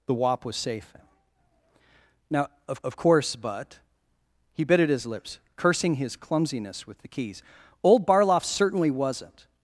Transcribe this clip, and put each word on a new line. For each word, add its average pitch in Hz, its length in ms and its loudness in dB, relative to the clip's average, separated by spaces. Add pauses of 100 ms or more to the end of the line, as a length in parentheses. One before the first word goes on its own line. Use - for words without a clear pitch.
The 135 80 -2
Wop 123 320 -2
was 117 100 -8
safe - 380 -8 (1400)
now, 143 180 0 (220)
of 135 160 -6
of 127 100 -8
course, 160 400 2
but, 110 460 -10 (720)
he 160 120 -4
bit 175 140 4
at 156 120 4
his 123 160 0
lips, - 320 -12 (180)
cursing 175 380 0
his 131 200 -6
clumsiness 139 720 -4
with 110 120 -18
the - 100 -20
keys, 110 340 -10 (400)
old 202 240 6
Barloff 190 380 4
certainly 185 460 0
wasn't! 135 560 -6 (160)